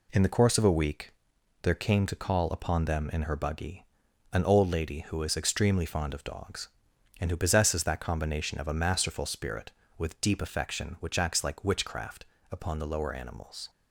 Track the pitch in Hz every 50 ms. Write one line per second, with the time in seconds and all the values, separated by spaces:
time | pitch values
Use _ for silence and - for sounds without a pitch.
0 | _ _ - 101 95 92 - - 120 120 - - 110 101 85 80 76 76 76 _
1 | - - _ _ _ _ _ _ _ _ _ _ - 90 85 - - - 104 101
2 | 98 92 - - - - 95 90 85 - - - - - 87 85 80 78 78 76
3 | 76 - - 82 76 78 76 73 73 73 76 - - 76 85 - _ _ _ _
4 | _ _ _ _ _ _ - 92 82 87 101 104 98 90 85 82 80 76 71 76
5 | - - 82 80 78 78 - 80 78 - - - 107 101 98 92 82 - - 80
6 | 76 73 69 71 - - - - - - - - - - _ _ _ _ _ _
7 | _ _ - - - 82 87 85 92 85 95 107 104 - - 85 - 82 78 -
8 | - - 85 78 78 78 76 76 - - - 71 73 78 76 80 82 90 92 -
9 | - - - - 73 - - - - 67 53 53 - - _ _ _ _ _ -
10 | 82 76 - _ - 107 101 - 87 - - 80 67 - - - 78 76 80 -
11 | - 82 - - 87 82 - - - 73 71 - - 98 95 - - - - -
12 | 57 - - - - _ _ _ _ _ - - - 85 80 78 78 76 78 78
13 | 76 76 - 65 62 60 - 52 50 - - - - - _ _ _ _